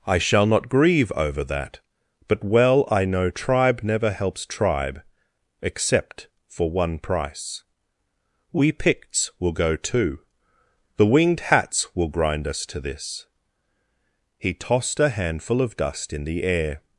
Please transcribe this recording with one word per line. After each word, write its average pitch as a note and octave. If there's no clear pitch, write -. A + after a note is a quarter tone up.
I F#2+
shall G#2
not A2
grieve C#3+
over C#2+
that, C#2
but -
well B2
I G2
know F#2
tribe B2+
never G#2+
helps F#2+
tribe C#2
except -
for E2
one E2+
price. -
We D3
Picts -
will F2+
go D#2+
too. F2
The G#2+
Winged E3
Hats -
will E2+
grind D2+
us -
to D2+
this!" -
He F2+
tossed -
a D3
handful G2+
of B2
dust -
in D2
the E2
air. D#2+